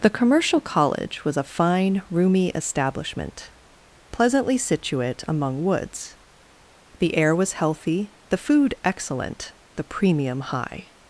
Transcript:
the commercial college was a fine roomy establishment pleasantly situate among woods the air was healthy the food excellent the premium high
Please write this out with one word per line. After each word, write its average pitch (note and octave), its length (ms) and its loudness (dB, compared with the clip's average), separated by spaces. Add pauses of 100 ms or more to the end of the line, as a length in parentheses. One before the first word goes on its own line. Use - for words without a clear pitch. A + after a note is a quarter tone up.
the A3 80 4
commercial C#4+ 500 2
college - 640 0
was C#3+ 140 -2
a C#3 60 0
fine F#3 640 2
roomy F#3 400 4
establishment - 1000 -6 (600)
pleasantly B3 460 2
situate B2+ 680 -2
among C#3+ 380 -2
woods - 520 -4 (840)
the E3+ 160 0
air D#3 200 4
was F#3 180 0
healthy E3 600 -2 (160)
the F#3+ 80 0
food C#4+ 480 2
excellent - 680 -4 (240)
the D#3 80 -6
premium C#3+ 560 0
high - 500 -8 (180)